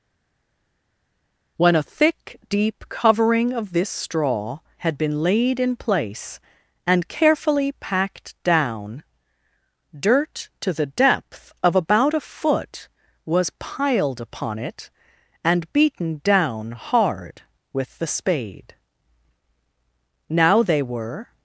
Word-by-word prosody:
When 175 +1 +5
a 160 - +4
thick, 305 - 0
deep 210 +1 -1
covering 230 +2 +3
of 215 -6 -5
this 175 +3 +1
straw 135 - -3 0.2
had 165 -5 -2
been 150 -1 -1
laid 235 +9 +2
in 250 -1 0
place 165 - -3 0.5
and 180 -1 +3
carefully 300 -3 +2
packed 195 -6 -4
down, 130 -7 0 0.9
dirt 255 - +1
to 185 -4 -2
the 155 0 -1
depth 200 - +1
of 175 0 +4
about 210 - +3
a 315 - 0
foot 305 +1 -3 0.4
was 175 +1 +1
piled 210 - -1
upon 110 -2 -7
it 115 - -9 0.5
and 170 0 +1
beaten 180 - +1
down 140 - +2
hard 115 - -1 0.3
with 135 -1 -5
the 165 - -2
spade. 140 - -3 1.5
Now 165 +7 +5
they 160 -9 +1
were 120 -3 -7
175 Hz, 110 wpm, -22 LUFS, 145-230 Hz, 1.5 s, When